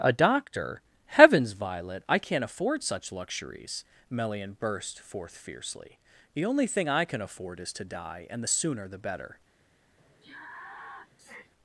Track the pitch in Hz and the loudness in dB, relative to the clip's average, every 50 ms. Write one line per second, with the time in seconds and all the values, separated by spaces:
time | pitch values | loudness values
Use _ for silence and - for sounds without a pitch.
0 | - 131 120 - 156 202 262 285 - - - 95 76 62 - - _ _ _ _ | 4 4 6 6 6 6 6 2 -2 -4 -6 -6 -6 -6 -8 -10 _ _ _ _
1 | _ - - - 302 330 254 156 123 110 98 98 104 92 92 87 87 92 92 95 | _ 0 12 12 12 12 12 6 2 0 -4 -6 -6 -4 -4 -6 -6 -8 -8 -10
2 | - - 147 196 - - 180 143 117 104 - - 175 240 302 294 - - 101 92 | 0 0 0 0 0 -2 -2 -2 -2 -4 -4 -4 -2 -2 -2 -2 -4 -4 -6 -6
3 | - - 95 92 90 - - - - 64 - - - - - - - _ _ - | -8 -10 -10 -10 -8 -8 -8 -10 -10 -10 -14 -14 -12 -10 -12 -12 -12 _ _ -20
4 | _ _ 127 120 117 110 104 104 98 98 101 _ - 110 104 90 - - - - | _ _ -6 -4 -4 -4 -4 -6 -8 -10 -8 _ -4 -4 -4 -4 -6 -10 -12 -14
5 | - - - 101 85 - - - - - 69 62 - - - - - - - _ | -16 -12 -10 -10 -10 -12 -16 -16 -14 -14 -12 -10 -10 -12 -12 -12 -16 -20 -20 _
6 | _ _ - - - _ _ 143 160 226 269 285 269 202 - 202 175 147 139 156 | _ _ -20 -20 -20 _ _ -4 -2 0 2 0 0 2 0 0 0 2 2 0
7 | 170 - - 113 101 - - - 95 90 87 87 90 - - - 101 90 92 87 | 0 0 -2 -6 -6 -8 -10 -12 -10 -10 -10 -10 -10 -12 -10 -10 -12 -10 -10 -10
8 | 85 82 82 87 87 - - 120 117 117 - - - 165 135 107 98 92 98 95 | -10 -10 -12 -12 -14 -10 -8 -6 -2 0 0 0 0 -2 -2 -4 -6 -10 -12 -8
9 | - 101 92 78 64 - - _ _ _ _ _ _ _ _ _ _ _ _ _ | -6 -6 -6 -6 -8 -14 -14 _ _ _ _ _ _ _ _ _ _ _ _ _
10 | _ _ _ _ - - - - - - 1017 1077 - - - - 1077 1077 1077 - | _ _ _ _ -20 -20 -20 -18 -18 -16 -18 -16 -16 -16 -16 -16 -16 -16 -16 -18
11 | - _ _ _ - - 1047 1077 - _ _ _ | -20 _ _ _ -20 -20 -20 -20 -20 _ _ _